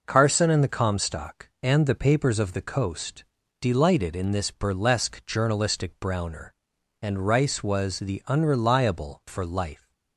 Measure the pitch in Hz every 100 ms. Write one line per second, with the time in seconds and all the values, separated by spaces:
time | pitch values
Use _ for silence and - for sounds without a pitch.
0 | - 131 143 - 170 156 139 - 113 101
1 | - 82 78 - - _ 127 143 143 110
2 | 131 147 135 104 98 90 - - 104 85
3 | - - _ _ _ _ 127 123 170 175
4 | 87 85 95 101 - - 101 92 113 120
5 | - - - 113 113 107 107 - 92 _
6 | 98 90 85 78 - _ _ _ _ _
7 | 107 98 95 117 139 - 104 98 98 92
8 | 98 98 - 139 160 131 113 131 123 82
9 | 73 71 - - 87 92 82 71 _ _
10 | _